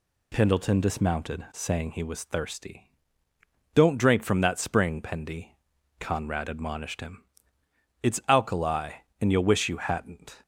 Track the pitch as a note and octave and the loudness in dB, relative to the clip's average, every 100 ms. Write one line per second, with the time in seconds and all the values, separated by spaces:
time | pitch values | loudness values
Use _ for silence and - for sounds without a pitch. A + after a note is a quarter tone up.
0 | _ _ _ - G#2+ F#2 - G2 G2 - | _ _ _ 2 4 4 4 2 2 2
1 | F#2+ E2+ - E2 - - - E2+ D#2+ F2+ | 0 0 -4 -10 -10 -10 -4 -2 -2 -6
2 | D#2+ D#2+ - E2+ D2 - - - _ _ | -8 -10 -6 -6 -6 -10 -16 -18 _ _
3 | _ _ _ _ _ _ _ - E3 C3 | _ _ _ _ _ _ _ 4 4 6
4 | B2+ A2+ - F#2+ F2+ F2+ - A2 F2+ D#2 | 4 4 2 2 2 0 0 2 2 -2
5 | - E2 D#2 D#2+ - _ _ _ _ _ | -8 -8 -8 -10 -12 _ _ _ _ _
6 | - D#2+ D2+ D2+ D2+ D#2 D#2+ D2+ D#2 - | -6 -4 -4 -6 -6 -6 -6 -6 -10 -12
7 | E2 F#2 _ _ _ _ _ _ _ _ | -14 -16 _ _ _ _ _ _ _ _
8 | B2 - - C3+ A2 F2+ D#2+ D#2+ D2 - | -4 -2 4 4 4 -4 -2 -2 -6 -14
9 | _ _ G2+ F#2 F#2 G#2 - E2+ - E2+ | _ _ 2 4 4 2 0 -4 -4 -4
10 | - F2 - - | -6 -18 -20 -20